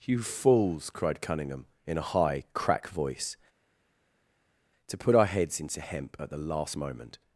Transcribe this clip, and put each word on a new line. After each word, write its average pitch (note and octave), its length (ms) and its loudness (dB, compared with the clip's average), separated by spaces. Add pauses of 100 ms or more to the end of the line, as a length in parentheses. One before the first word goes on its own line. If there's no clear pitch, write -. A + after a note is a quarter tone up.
"You A#2+ 200 0
fools!" G#2 640 4
cried D#2 320 -2
Cunningham C#2 460 -4 (180)
in D#2+ 120 -2
a D#2 40 0
high, D2 520 2
crack - 340 0
voice. C#2+ 500 -6 (1500)
"To - 100 -8
put A#2+ 180 4
our A2 100 10
heads F2+ 340 -2
into D#2 200 -8
hemp C#2+ 400 -10
at D2 100 -10
the D2 80 -10
last D2+ 400 -4
moment. B1+ 440 -8 (160)